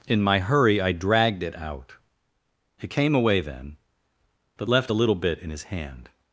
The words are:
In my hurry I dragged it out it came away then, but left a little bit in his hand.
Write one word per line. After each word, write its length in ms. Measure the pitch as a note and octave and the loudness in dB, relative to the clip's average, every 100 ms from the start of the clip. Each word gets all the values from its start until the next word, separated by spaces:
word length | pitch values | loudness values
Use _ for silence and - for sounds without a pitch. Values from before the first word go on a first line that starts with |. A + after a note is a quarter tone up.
| - | 0
In 140 | A2 | 0
my 180 | G2 G2 | 2 2
hurry 420 | F#2 C#3+ A#2+ G#2 | 2 2 4 2
I 100 | F#2 | 0
dragged 520 | F2 F#2+ A2 A2+ F#2+ | -2 2 2 2 0
it 120 | E2+ | -8
out 380 | D#2+ D#2 C#2 - - _ _ _ _ _ _ _ _ | -8 -10 -10 -14 -20 _ _ _ _ _ _ _ _
it 100 | G#2+ | -6
came 260 | - D3 | -2 2
away 260 | C#3 A2+ G2 | 2 4 2
then, 360 | D2 B1+ C#2+ D2+ _ _ _ _ _ _ _ - | 0 -12 -14 -16 _ _ _ _ _ _ _ -10
but 140 | G#2+ | 0
left 220 | B2 B2+ | 0 2
a 60 | |
little 200 | A2 A2+ | 2 2
bit 240 | F#2+ F2+ D#2 | 2 0 -2
in 120 | E2+ | -8
his 140 | D#2 | -10
hand. 460 | - F#2 D2 B1+ B1+ _ _ | -8 -8 -8 -14 -20 _ _